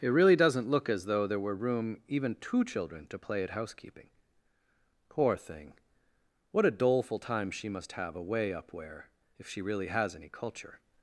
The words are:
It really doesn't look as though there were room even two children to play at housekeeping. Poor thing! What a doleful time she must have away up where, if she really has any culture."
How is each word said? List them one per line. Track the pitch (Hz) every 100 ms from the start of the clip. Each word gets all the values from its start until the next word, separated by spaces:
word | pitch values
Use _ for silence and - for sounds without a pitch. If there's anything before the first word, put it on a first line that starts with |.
It | 127
really | 139 190
doesn't | 170 165 127 113
look | 143 127
as | 101
though | 92 104 101
there | 101
were | 101
room | 98 120 117 113 110 -
even | 143 135
two | 110 - 247
children | 240 - 85 80 78
to | 98
play | - 104
at | 92
housekeeping. | 107 113 - - - - _ _ _ _ _ _ _ _ _ _
Poor | - 135 95
thing! | - 80 73 - _ _ _ _ _ _ _
What | 208
a | 202
doleful | 104 127 127 - 107
time | - 110 98
she | - 107
must | 98 -
have | - 87
away | 82 87 113 104
up | 85 -
where, | 85 78 76 - _ _ -
if | -
she | -
really | 95 104 90
has | 107 101
any | 82 78
culture." | - 117 - - - _ _